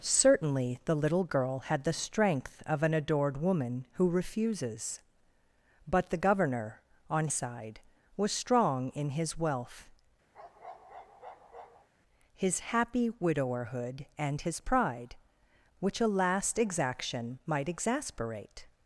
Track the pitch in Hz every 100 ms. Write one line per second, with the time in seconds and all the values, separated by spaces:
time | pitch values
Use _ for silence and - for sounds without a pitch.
0 | - - 262 277 156 135 123 123 - 156
1 | 151 175 175 139 127 131 - 151 147 160
2 | - - 208 139 - - - 151 156 160
3 | 147 151 143 135 175 180 120 123 131 -
4 | 180 175 180 220 226 214 120 107 - -
5 | _ _ _ _ _ _ _ _ - 185
6 | - 175 190 196 160 123 107 - _ _
7 | - 156 156 - 123 120 110 107 - _
8 | _ - 202 - - 247 185 131 127 143
9 | 147 139 160 160 160 127 120 - - -
10 | _ _ _ - - - - - - -
11 | - - - - - - - - _ _
12 | _ _ _ - 190 - - 233 233 240
13 | 233 - 175 147 127 123 117 127 120 135
14 | 143 - 147 147 175 165 - 254 190 123
15 | 123 - _ _ _ _ _ _ 190 -
16 | 226 196 180 190 - - 226 175 131 127
17 | - 123 117 127 - 151 143 165 220 269
18 | - - 117 107 - - - _